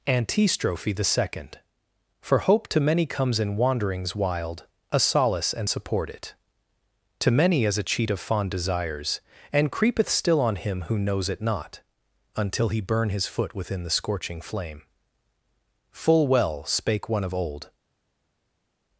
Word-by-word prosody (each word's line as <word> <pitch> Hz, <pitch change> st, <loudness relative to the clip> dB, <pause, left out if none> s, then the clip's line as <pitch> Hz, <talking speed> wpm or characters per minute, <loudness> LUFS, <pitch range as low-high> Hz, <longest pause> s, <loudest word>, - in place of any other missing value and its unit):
Antistrophe 130 Hz, -, +1 dB
the 105 Hz, +2 st, -3 dB
Second -, -, 0 dB, 0.6 s
For -, -, +3 dB
hope 210 Hz, +3 st, +3 dB
to 155 Hz, -, +3 dB
many 155 Hz, +3 st, +3 dB
comes 130 Hz, -6 st, 0 dB
in 100 Hz, -2 st, -1 dB
wanderings 105 Hz, -7 st, 0 dB
wild, 85 Hz, -4 st, -3 dB, 0.3 s
A -, -, +4 dB
solace -, -, +3 dB
and -, -, -2 dB
support; -, -, -2 dB
it -, -, -12 dB, 0.8 s
To -, -, +3 dB
many 155 Hz, -2 st, +4 dB
as 105 Hz, -1 st, +2 dB
a 105 Hz, -, -1 dB
cheat 110 Hz, +4 st, 0 dB
of 100 Hz, -5 st, -2 dB
fond 105 Hz, +1 st, -1 dB
desires, 85 Hz, -5 st, -2 dB, 0.3 s
And 145 Hz, 0 st, +2 dB
creepeth 220 Hz, -1 st, +2 dB
still 165 Hz, -5 st, +3 dB
on 115 Hz, -4 st, +2 dB
him 95 Hz, -1 st, -4 dB
who 105 Hz, +6 st, -2 dB
knows 100 Hz, -1 st, -1 dB
it 95 Hz, -, -4 dB
not, 110 Hz, -7 st, -4 dB, 0.6 s
Until 105 Hz, +2 st, 0 dB
he 110 Hz, +1 st, -2 dB
burn 110 Hz, +2 st, 0 dB
his 100 Hz, -3 st, -1 dB
foot 85 Hz, -, -4 dB
Within 95 Hz, -1 st, -5 dB
the 85 Hz, -, -8 dB
scorching 85 Hz, -2 st, -1 dB
flame. 85 Hz, -7 st, -8 dB, 1.1 s
Full 160 Hz, -3 st, +3 dB
well 80 Hz, -, +2 dB
spake 110 Hz, 0 st, 0 dB
one 105 Hz, -3 st, 0 dB
of 90 Hz, 0 st, -5 dB
old. 85 Hz, -5 st, -5 dB
105 Hz, 150 wpm, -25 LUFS, 90-125 Hz, 1.1 s, A